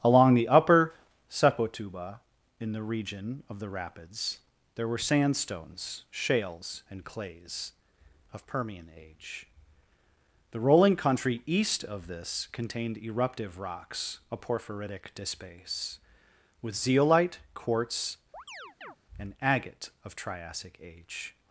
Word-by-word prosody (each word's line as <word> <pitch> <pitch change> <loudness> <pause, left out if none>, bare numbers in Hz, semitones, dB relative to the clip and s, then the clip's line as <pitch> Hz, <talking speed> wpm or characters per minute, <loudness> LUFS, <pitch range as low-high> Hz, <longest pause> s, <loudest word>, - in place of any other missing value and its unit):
Along 130 +2 +10
the 115 -1 +5
upper 160 +3 +8 0.3
Sepotuba, 110 -8 +1 0.4
in 110 -1 -5
the 110 0 -5
region 110 +4 -6
of 100 - -10
the 110 -1 -8
rapids, 90 +2 -6 0.4
there 115 0 -2
were 115 0 -2
sandstones, 140 - 0
shales, 85 0 -2
and 95 -2 -13
clays 85 -5 -9 0.6
of - - -14
Permian 100 -9 -6
age. 80 0 -14 1.0
The 115 - -7
rolling 170 +10 +8
country 130 -5 +1
east 210 +7 +2
of 100 -5 -10
this 90 0 -5
contained 115 -1 -5
eruptive 110 -3 -4
rocks 100 - -6
a - - -5
porphyritic 105 -5 -7
disbase, 90 -1 -6 0.6
with 110 -3 -6
zeolite, 150 +8 +5
quartz, 115 0 -1 1.0
and 100 -1 -11
agate 135 -2 0 0.2
of - - -13
Triassic - - -9
age. 85 -1 -11
115 Hz, 110 wpm, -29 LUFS, 95-130 Hz, 1.0 s, Along